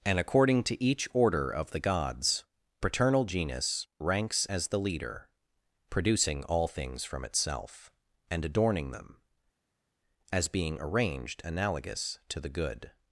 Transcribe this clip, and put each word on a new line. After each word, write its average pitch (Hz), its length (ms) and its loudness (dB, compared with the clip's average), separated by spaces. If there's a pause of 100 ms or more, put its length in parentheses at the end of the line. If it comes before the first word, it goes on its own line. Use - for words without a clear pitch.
And 98 140 2
according 131 460 4
to 120 200 -2
each 131 300 0
order 85 380 4
of 80 200 -4
the - 80 -4
Gods, 69 640 0 (360)
paternal 131 460 4
genus 80 640 -2 (100)
ranks 95 480 0
as 95 240 -2
the 104 120 0
leader, 78 500 -4 (580)
producing 90 560 2
all 82 240 0
things 64 360 -6
from 65 200 -8
itself, - 680 -4 (400)
and 85 140 -2
adorning 80 460 2
them, - 320 -14 (1080)
as 90 160 2
being 80 340 -2
arranged 78 640 -2
analogous 85 760 -4 (100)
to - 120 -6
the 76 80 -8
good. 71 440 -4 (200)